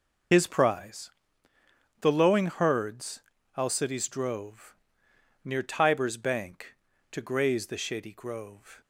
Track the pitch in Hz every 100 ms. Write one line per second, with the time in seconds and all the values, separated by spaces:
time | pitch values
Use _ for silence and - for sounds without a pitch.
0 | _ _ _ 175 170 - 123 101 107 -
1 | - _ _ _ _ _ _ _ _ _
2 | 156 151 170 208 180 - 165 127 104 117
3 | - - _ _ _ - 131 - 135 127
4 | - 135 127 110 104 110 - _ _ _
5 | _ _ _ _ 135 131 127 - 156 151
6 | 127 117 131 120 92 90 - _ _ _
7 | _ - 120 131 139 120 101 113 - 113
8 | 107 - 120 113 104 101 - -